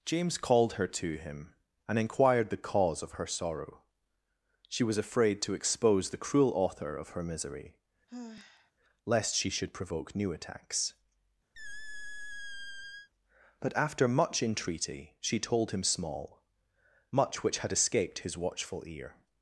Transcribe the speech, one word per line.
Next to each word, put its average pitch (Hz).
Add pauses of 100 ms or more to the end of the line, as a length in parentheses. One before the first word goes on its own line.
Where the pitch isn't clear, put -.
James 170
called 117
her 95
to 80
him, 73 (320)
and 110
inquired 120
the 98
cause 87
of 80
her 90
sorrow. 78 (840)
She -
was 110
afraid 107
to 101
expose 98
the -
cruel 139
author 82
of 73
her 90
misery, 76 (1300)
lest 110
she -
should -
provoke 82
new 98
attacks. - (2750)
But -
after 139
much 135
entreaty, 80
she -
told 113
him 98
small, 76 (680)
much -
which -
had 95
escaped -
his 87
watchful 85
ear. 71 (240)